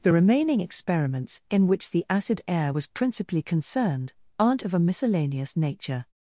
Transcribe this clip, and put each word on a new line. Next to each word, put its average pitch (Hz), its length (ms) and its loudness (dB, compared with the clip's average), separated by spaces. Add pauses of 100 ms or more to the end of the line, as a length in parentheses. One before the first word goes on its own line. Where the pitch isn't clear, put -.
The 185 80 4
remaining 226 520 4
experiments, 143 880 -4
in 196 180 4
which 185 220 0
the 170 180 0
acid 202 400 0
air 160 240 0
was 143 160 -4
principally 202 560 -2
concerned, 160 720 -2 (260)
aren't 247 260 2
of 190 80 -4
a 180 60 2
miscellaneous 170 800 0
nature. 139 500 -4 (200)